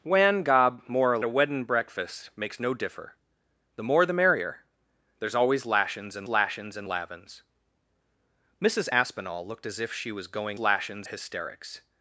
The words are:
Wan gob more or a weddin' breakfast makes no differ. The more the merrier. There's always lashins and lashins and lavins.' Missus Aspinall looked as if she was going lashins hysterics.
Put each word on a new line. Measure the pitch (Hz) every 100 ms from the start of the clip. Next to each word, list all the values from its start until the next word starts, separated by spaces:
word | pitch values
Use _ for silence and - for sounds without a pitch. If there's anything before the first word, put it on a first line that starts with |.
Wan | 160 190 196 202
gob | 147 131 127 123 -
more | 127 127
or | 120
a | 117
weddin' | 127 143 139
breakfast | 117 117 117 - 90 - - -
makes | 104 -
no | 123 127
differ. | 98 - - _ _ _ _ _ _
The | -
more | 113 151 175
the |
merrier. | 180 185 139 87 - _ _ _ _ _ _
There's | 107
always | 120 123 135 117
lashins | 104 95 107 101 98
and | 98
lashins | 107 101 - 104 104
and | 101
lavins.' | 90 85 87 - - _ _ _ _ _ _ _ _ _ _ _ _
Missus | 202 220 175
Aspinall | 123 123 - 95 87 90
looked | - 110
as | 101
if | 113
she | - 120
was | 104 90
going | 107 107 104
lashins | 110 98 - 104
hysterics. | 101 98 - 90 82 - - - _ _